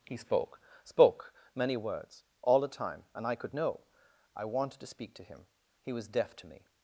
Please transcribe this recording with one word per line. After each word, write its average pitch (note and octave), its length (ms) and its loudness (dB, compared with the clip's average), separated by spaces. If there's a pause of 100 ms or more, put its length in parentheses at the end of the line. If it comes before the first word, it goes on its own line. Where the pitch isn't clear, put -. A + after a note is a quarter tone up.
He B2 120 -8
spoke; - 420 -2 (240)
spoke; - 500 6 (200)
many B2+ 220 -2
words. G#2 480 -8 (180)
All B2+ 180 6
the C#3 80 -2
time! F2 360 -8 (100)
And A2 120 -8
I A#2+ 100 -2
could - 180 -8
know! D3 280 -4 (520)
I G#2 100 -8
wanted C3 360 -4
to - 60 -14
speak - 280 -14
to F#2+ 100 -18
him. F2 220 -18 (360)
He C3+ 100 -8
was A#2 160 -6
deaf G#2+ 280 0
to - 100 -16
me. D2 200 -20 (180)